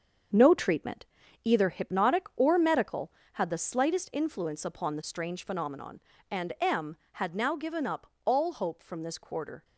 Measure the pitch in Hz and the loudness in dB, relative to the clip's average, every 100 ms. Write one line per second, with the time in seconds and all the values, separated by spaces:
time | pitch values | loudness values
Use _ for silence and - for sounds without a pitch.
0 | _ _ _ 202 269 359 - 156 - - | _ _ _ 8 8 8 2 0 -2 -12
1 | - _ - _ 226 226 190 - - 185 | -16 _ -20 _ 2 4 4 0 -2 2
2 | 220 349 - - 269 349 320 302 - 143 | 2 2 -4 2 4 4 4 2 0 -6
3 | 151 _ _ - 180 165 - 240 285 349 | -8 _ _ -4 -2 -2 -4 0 0 0
4 | - 285 311 - 165 151 175 - 165 151 | -4 -4 -4 -4 -6 -6 -10 -6 -6 -6
5 | - - 170 180 - 185 147 139 - - | -8 -8 -8 -8 -8 -6 -6 -8 -12 -16
6 | _ _ _ 196 175 - 370 214 151 160 | _ _ _ -8 -6 -2 0 0 -4 -12
7 | _ - 185 175 254 320 311 330 240 160 | _ -8 -6 -2 -2 -2 -6 -4 -4 -6
8 | - _ - 262 330 311 180 - - 165 | -10 _ 0 0 0 -4 -6 -6 -12 -10
9 | 165 160 - 165 147 131 _ | -8 -10 -8 -8 -8 -12 _